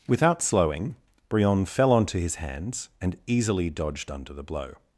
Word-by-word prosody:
Without 165 +7 +4
slowing, 80 - +1 0.3
Brion 100 -3 +3
fell 130 +9 +3
onto 110 -5 +4
his 85 -1 -2
hands 85 - -7
and 90 -1 -3
easily 110 -8 +1
dodged 75 -2 -6
under 70 -1 -11
the 70 0 -12
blow. - - -8
90 Hz, 155 wpm, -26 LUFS, 75-120 Hz, 0.3 s, Without